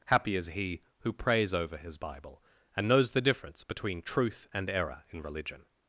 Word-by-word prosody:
Happy 120 Hz, -5 st, +5 dB
is 90 Hz, -2 st, -1 dB
he 90 Hz, -1 st, -4 dB, 0.2 s
who 115 Hz, -, -2 dB
prays 110 Hz, -5 st, +3 dB
over 85 Hz, -3 st, -1 dB
his 80 Hz, 0 st, -12 dB
Bible -, -, -11 dB, 0.3 s
and 100 Hz, +1 st, +1 dB
knows 130 Hz, 0 st, +7 dB
the 130 Hz, -, +3 dB
difference 135 Hz, -1 st, +1 dB
between 90 Hz, -5 st, -5 dB
truth 120 Hz, -, -1 dB
and 95 Hz, -2 st, -2 dB
error 90 Hz, -6 st, -1 dB
in 85 Hz, -, -10 dB
religion 75 Hz, 0 st, -8 dB
95 Hz, 185 wpm, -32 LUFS, 85-115 Hz, 0.3 s, knows